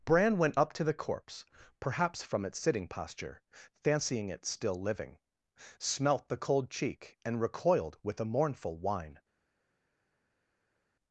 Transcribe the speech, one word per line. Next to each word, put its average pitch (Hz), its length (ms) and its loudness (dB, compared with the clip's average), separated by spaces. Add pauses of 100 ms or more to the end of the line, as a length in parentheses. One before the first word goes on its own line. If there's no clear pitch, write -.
Bran 190 360 6
went 156 180 4
up 151 160 4
to - 100 -2
the 151 120 2
corpse - 500 -6 (340)
perhaps 170 440 -2
from 101 200 -2
its 92 140 -6
sitting 104 300 0
posture - 560 -10 (320)
fancying 139 540 0
it 82 160 -10
still 92 360 -4
living 98 380 -4 (580)
smelt 139 500 0
the 123 140 -4
cold 139 300 0
cheek, - 520 -6
and 117 160 -2
recoiled 113 640 0
with 101 180 -6
a 110 60 -2
mournful 117 540 -2
whine. 87 400 -4 (1900)